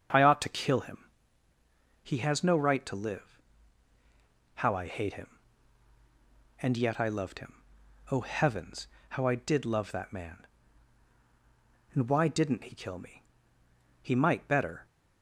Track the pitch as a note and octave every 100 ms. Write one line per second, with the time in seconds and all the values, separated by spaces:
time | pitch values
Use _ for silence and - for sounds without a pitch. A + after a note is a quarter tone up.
0 | _ C3+ C#3 D3 - - - C3 - -
1 | - _ _ _ _ _ _ _ _ _
2 | - C3+ D3 D3 C#3+ D#3 C#3+ C3+ - G2
3 | G#2+ F#2+ - - _ _ - _ _ _
4 | _ _ _ _ _ - B2 F#2+ F2+ -
5 | G2+ - - - _ _ _ _ _ _
6 | _ _ _ - _ - C3 A#2+ A#2+ A2
7 | A2+ G#2 F#2 - - - - - - -
8 | - C3 - - D3+ G#2 D#2 - - -
9 | _ - B2+ B2 - D3 A2+ A2 G2+ F#2
10 | F#2+ G2 E2+ E2 - _ _ _ _ _
11 | _ _ _ _ _ _ _ _ _ D3
12 | A#2+ C#3+ E3 - D3 A2+ - - - F2+
13 | - - _ _ _ _ _ _ _ _
14 | - B2 D#3+ - - C#3+ F2 E2+ - _
15 | _ _